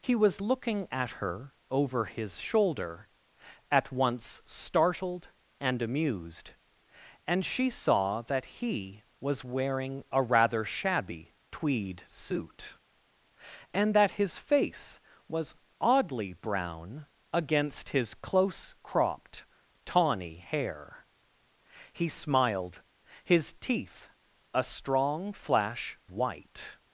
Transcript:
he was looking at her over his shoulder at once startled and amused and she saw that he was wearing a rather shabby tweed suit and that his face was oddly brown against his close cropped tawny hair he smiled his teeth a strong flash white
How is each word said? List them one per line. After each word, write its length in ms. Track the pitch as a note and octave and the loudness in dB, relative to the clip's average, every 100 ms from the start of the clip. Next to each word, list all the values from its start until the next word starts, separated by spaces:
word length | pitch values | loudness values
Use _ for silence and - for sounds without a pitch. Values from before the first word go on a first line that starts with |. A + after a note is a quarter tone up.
he 140 | - | 0
was 260 | A#3+ G#3 - | 4 4 2
looking 460 | G#3 C4 - G#3 F#3 | -2 -2 0 -4 -2
at 200 | C3 B2 | -4 -4
her 420 | - G2 F#2 C3+ _ _ | -2 -4 -4 -10 _ _
over 360 | C3+ C#3 B2 | 0 0 0
his 320 | A2 - G#2+ - | -2 -4 -6 -6
shoulder 720 | - A3 G3+ B2+ F2 E2 - _ _ _ - - _ | 0 2 2 0 -6 -8 -18 _ _ _ -20 -20 _
at 220 | C#3 - | 2 2
once 500 | B2+ C3 A#2+ - - | 0 2 0 -8 -12
startled 840 | - - - E3 E3+ F3 F#3 F3+ - _ _ _ | -12 -12 0 4 4 2 -6 -6 -12 _ _ _
and 220 | C3+ B2+ | -2 0
amused 720 | A#2 C#3 D#3+ G2 E2 E2 - - _ _ _ - - - - | 0 0 0 -2 -6 -12 -16 -20 _ _ _ -20 -20 -12 -2
and 180 | F3+ | -2
she 240 | F3+ - B3+ | 0 -2 -2
saw 540 | - - A2 G2 G#2+ | 0 2 4 2 -2
that 220 | A#2 C3+ | -2 -4
he 580 | - - A#3+ C#3 F#2+ G#2 _ _ | -4 -8 -4 -4 -6 -14 _ _
was 240 | C#3 C#3 | -4 -4
wearing 600 | B2+ B2+ C3+ C3 C3 C3+ - | -2 -2 0 -2 -4 -8 -2
a 100 | C3+ | 0
rather 400 | A#2+ A#2 A#2 A2+ | 4 6 6 2
shabby 680 | G#2+ - F#3+ F3 F2+ E2+ - _ _ | -2 -2 0 -2 -2 -10 -12 _ _
tweed 520 | - D3+ B2 F#2+ F2+ - | -4 0 0 -2 -8 -12
suit 680 | - - F#3 D#2+ - - - _ _ _ _ _ _ - - - | -14 -6 -6 -6 -14 -18 -18 _ _ _ _ _ _ -20 -20 -6
and 220 | F3+ G#3+ | 0 4
that 260 | G#3 G3+ - | 6 4 2
his 160 | G3+ - | -2 -2
face 640 | - C#4+ F3 - - - _ - _ | 2 2 2 -2 -12 -14 _ -20 _
was 280 | D#3+ D#3 - _ _ | -4 -4 -10 _ _
oddly 520 | A3 C4+ F#3 B2+ G2 | 4 4 4 -2 -4
brown 760 | E2+ A2+ G2+ F2 E2 E2+ C#3 C#3+ _ _ | -4 -2 0 0 -6 -10 -12 -14 _ _
against 560 | E3+ D3 D3+ D3 - - | -2 2 2 2 -6 -2
his 240 | C#3 A#2 | 0 0
close 640 | - - F#3+ F#3+ - - - | -6 0 2 2 -2 -10 -16
cropped 640 | - E3+ A2+ D2 - - - _ _ _ | -2 2 2 -2 -12 -20 -20 _ _ _
tawny 520 | - F3+ D#3+ G#2 F2 | 0 2 4 0 -4
hair 720 | E2 - D3+ A2+ D2+ D2 - _ _ _ _ _ _ _ - - | -10 -6 -2 -2 -6 -12 -18 _ _ _ _ _ _ _ -20 -20
he 160 | - E3+ | -4 -2
smiled 760 | - - C3+ B2 G2 F2+ - _ _ _ - | -2 2 4 4 2 -4 -10 _ _ _ -20
his 320 | - E3+ D3 - | 4 4 4 -6
teeth 500 | - A3+ G2 - - _ _ _ _ | -4 -4 -4 -14 -20 _ _ _ _
a 100 | C3 | -2
strong 680 | B2+ - - C3 C#3 D#3 G3 | 0 -6 0 0 0 -2 -8
flash 640 | G3+ - A#2+ G#2 A#2+ - - - | -10 2 4 4 -4 -10 -12 -12
white 680 | F#2+ B2 D#2+ - - - - _ | -4 -2 -4 -14 -16 -16 -16 _